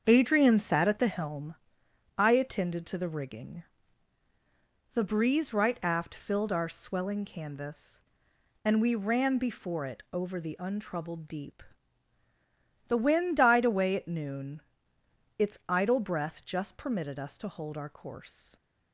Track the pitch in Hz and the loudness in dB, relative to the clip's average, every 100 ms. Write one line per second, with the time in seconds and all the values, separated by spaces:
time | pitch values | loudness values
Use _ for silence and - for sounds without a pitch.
0 | - 240 247 302 269 220 - 151 180 208 | 8 6 8 6 8 6 4 2 2 2
1 | 226 - 151 147 151 - _ _ _ _ | 0 0 -6 -6 -10 -12 _ _ _ _
2 | _ - 214 247 262 - 175 170 170 175 | _ 2 4 4 2 -2 -2 -4 -6 -4
3 | 175 156 135 107 135 165 - _ _ _ | -4 -4 -8 -10 -12 -14 -18 _ _ _
4 | _ _ _ _ _ _ _ _ _ - | _ _ _ _ _ _ _ _ _ -4
5 | 196 214 240 285 311 214 220 247 180 170 | 0 2 2 2 0 0 0 0 -2 -2
6 | - - - 202 208 175 165 - - 180 | -4 -14 -4 -2 0 -2 -4 -8 -6 -4
7 | 185 202 202 170 151 143 147 151 - - | -2 -4 -6 -10 -10 -8 -10 -12 -18 -20
8 | _ _ _ _ _ _ 214 220 233 233 | _ _ _ _ _ _ 2 4 4 0
9 | 196 240 269 262 247 - 180 170 135 113 | 0 2 2 2 0 -4 -6 -4 -4 -8
10 | - 180 180 185 160 - 180 208 - 175 | -8 -6 -4 -4 -6 -6 -6 -6 -6 -8
11 | 165 170 151 156 143 - - _ _ _ | -6 -10 -8 -10 -10 -14 -20 _ _ _
12 | _ _ _ _ _ _ _ _ _ 233 | _ _ _ _ _ _ _ _ _ 2
13 | 247 320 359 294 247 240 240 190 190 190 | 4 2 2 4 6 6 4 2 0 -2
14 | - 165 143 139 139 151 _ _ _ _ | -4 -6 -4 -6 -8 -12 _ _ _ _
15 | _ _ _ - 208 - - 180 202 254 | _ _ _ -2 -2 -2 -2 0 4 2
16 | 196 165 151 - - 185 196 - 285 208 | 2 -2 -2 -8 -6 -4 -4 -8 -4 -2
17 | 143 143 139 - 208 - 151 151 147 - | -4 -6 -8 -8 -10 -8 -8 -8 -10 -12
18 | 139 117 - - - - _ _ _ | -14 -14 -16 -18 -20 -20 _ _ _